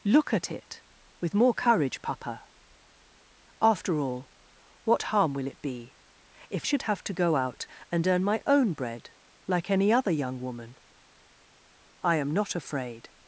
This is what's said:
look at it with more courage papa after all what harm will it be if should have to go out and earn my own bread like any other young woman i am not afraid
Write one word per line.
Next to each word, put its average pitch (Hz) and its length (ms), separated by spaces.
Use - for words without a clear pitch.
look 247 300
at 202 180
it - 300
with 170 160
more 233 180
courage 180 480
papa 123 460
after 202 380
all 127 320
what 226 200
harm 180 300
will 135 140
it - 140
be 123 360
if 185 180
should - 220
have 202 200
to 190 100
go 170 220
out 127 300
and 170 160
earn 185 160
my 208 220
own 269 280
bread 117 360
like 180 240
any 196 220
other 233 200
young 131 280
woman 120 380
i 170 140
am 147 160
not 196 240
afraid 127 540